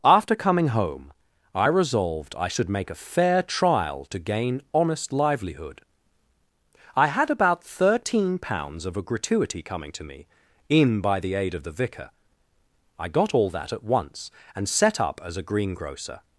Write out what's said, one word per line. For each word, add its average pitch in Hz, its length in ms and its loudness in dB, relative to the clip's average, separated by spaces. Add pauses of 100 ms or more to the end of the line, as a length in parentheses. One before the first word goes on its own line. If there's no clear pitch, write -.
After 196 320 6
coming 175 340 2
home 76 440 -2 (400)
I 98 140 2
resolved 113 720 0
I 87 100 -2
should 98 220 -2
make 98 200 -2
a - 60 -10
fair 180 460 0
trial 85 680 0
to 98 60 -6
gain 113 440 -2 (120)
honest 160 380 0
livelihood. 98 720 -2 (1120)
I 143 120 6
had 254 220 0
about 190 360 2
thirteen 196 720 2
pounds 80 480 -6
of 92 100 -4
a 101 60 -2
gratuity - 600 -2
coming 76 320 -8
to - 120 -12
me, 71 200 -16 (440)
in 131 320 6
by 98 180 2
the 92 140 -2
aid 95 200 -2
of 76 100 -8
the 82 80 -8
vicar 78 400 -8 (840)
I 87 120 -8
got 170 240 2
all 104 160 4
that 85 240 -6
at 113 100 -10
once, 107 480 -4 (240)
and 98 140 -4
set - 320 2
up 80 220 -2
as 85 120 -10
a 95 60 -4
greengrocer. 90 800 -4 (180)